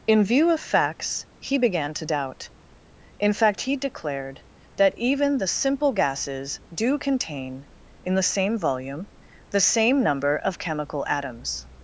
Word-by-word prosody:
In 220 -1 +6
view 270 - +4
of 330 -2 +3
facts - - 0
he 275 0 -1
began 175 - +1
to 160 0 -6
doubt; 140 -4 -4 0.7
in 205 0 +2
fact, 215 -1 +3
he 270 +2 0
declared 140 - -6 0.4
that 195 -1 +4
even 280 +3 +2
the 220 - -1
simple 275 +6 +2
gases 135 - -2 0.2
do 245 - +1
contain, 145 - -4 0.4
in 185 - -2
the 190 - +3
same 195 +4 +1
volume, 135 +3 -3 0.4
the 200 - +2
same 235 +7 +5
number 145 - +1
of 190 - -3
chemical 150 -3 -4
atoms. 125 - -4
190 Hz, 145 wpm, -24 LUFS, -, 0.7 s, In